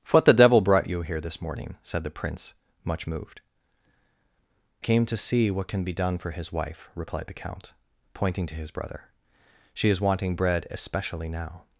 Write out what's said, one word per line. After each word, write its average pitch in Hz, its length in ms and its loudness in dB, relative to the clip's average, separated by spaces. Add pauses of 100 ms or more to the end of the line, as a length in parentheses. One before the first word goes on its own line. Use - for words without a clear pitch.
"What 160 160 6
the 135 80 10
devil 120 260 10
brought 95 300 4
you 87 140 -4
here 80 180 -4
this 82 200 -10
morning?" 78 420 -8
said 82 200 -6
the 76 80 -8
Prince, - 420 -8 (300)
much 80 240 -6
moved. - 320 -8 (1400)
"came 117 280 2
to 113 100 -4
see 117 340 2
what 95 160 -4
can 98 160 -2
be 90 100 -4
done 90 240 -2
for 87 140 -6
his 82 220 -8
wife," 82 420 -6
replied 80 320 -6
the - 60 -14
Count, - 400 -12 (400)
pointing 92 340 -2
to 78 80 -8
his 78 160 -8
brother. - 340 -8 (680)
"She - 140 2
is 95 120 2
wanting 95 360 0
bread 90 340 0
especially - 580 -6
now!" 82 360 -8 (160)